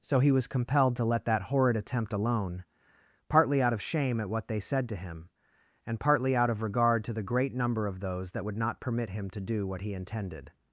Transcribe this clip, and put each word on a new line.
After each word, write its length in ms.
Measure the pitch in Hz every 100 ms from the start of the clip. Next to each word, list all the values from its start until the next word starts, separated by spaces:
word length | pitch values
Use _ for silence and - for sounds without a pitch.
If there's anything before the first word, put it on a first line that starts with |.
So 180 | - 135
he 120 | 139
was 160 | 135 -
compelled 480 | 127 120 143 131 120
to 80 |
let 200 | 113 117
that 180 | - 110
horrid 340 | 92 139 131 110
attempt 340 | 101 127 107
alone, 540 | 101 113 117 92 90 - _ _ _ _ _ _
partly 320 | 156 131 139
out 120 | 123
of 80 | 113
shame 380 | - 160 135 117
at 100 | 101
what 180 | 110 -
they 120 | 110
said 300 | - 135 123
to 60 |
him, 340 | 98 92 82 85 _ _ _ _ _
and 140 | - 113
partly 360 | 147 139 131
out 140 | 127 120
of 120 | 107
regard 420 | 107 113 117 117
to 80 | 110
the 100 | 110
great 300 | 98 120 135
number 340 | 120 123 110 104
of 120 | 92
those 320 | 95 92 92
that 140 | 113
would 140 | 98 104
not 240 | 113 -
permit 300 | - 117 110
him 180 | 95 98
to 120 | 107
do 260 | 95 110 95
what 140 | 92
he 120 | 104
intended. 580 | 95 90 113 98 78 71 _ _